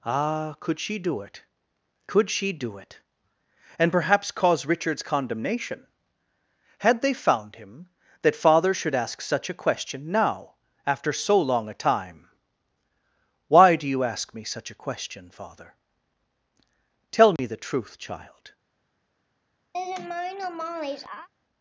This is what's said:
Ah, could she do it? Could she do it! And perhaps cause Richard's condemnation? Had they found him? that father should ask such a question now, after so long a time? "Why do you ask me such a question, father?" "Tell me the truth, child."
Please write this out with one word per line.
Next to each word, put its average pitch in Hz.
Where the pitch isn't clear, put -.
Ah, 151
could 160
she 208
do 170
it? -
Could 202
she 196
do 123
it! -
And 165
perhaps 180
cause 170
Richard's 160
condemnation? 139
Had 233
they 277
found 107
him? 113
that 151
father 165
should 151
ask 120
such -
a -
question 143
now, 151
after 139
so 202
long 120
a 104
time? 92
"Why 170
do 147
you 131
ask 113
me 110
such -
a 110
question, -
father?" 85
"Tell 226
me 135
the 110
truth, -
child." -